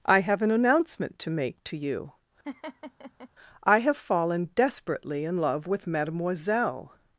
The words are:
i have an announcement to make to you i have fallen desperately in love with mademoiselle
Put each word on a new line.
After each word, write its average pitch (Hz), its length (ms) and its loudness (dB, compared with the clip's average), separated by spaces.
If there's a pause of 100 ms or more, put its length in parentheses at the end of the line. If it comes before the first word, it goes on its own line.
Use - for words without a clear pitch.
i 190 140 6
have 196 200 0
an 220 80 2
announcement 240 680 0
to - 100 -4
make 151 360 -4
to 160 120 -10
you 139 360 -6 (1500)
i 208 140 6
have 233 180 2
fallen 170 580 0
desperately 156 720 0
in 175 140 -2
love 151 280 0
with 190 220 -2
mademoiselle 165 1040 -2 (240)